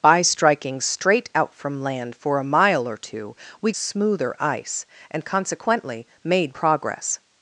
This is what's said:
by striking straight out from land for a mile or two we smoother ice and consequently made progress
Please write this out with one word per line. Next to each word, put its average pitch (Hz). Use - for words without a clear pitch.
by 170
striking 143
straight -
out 160
from 139
land 127
for 143
a 135
mile 147
or 110
two 110
we 220
smoother 202
ice 131
and 160
consequently 180
made 165
progress -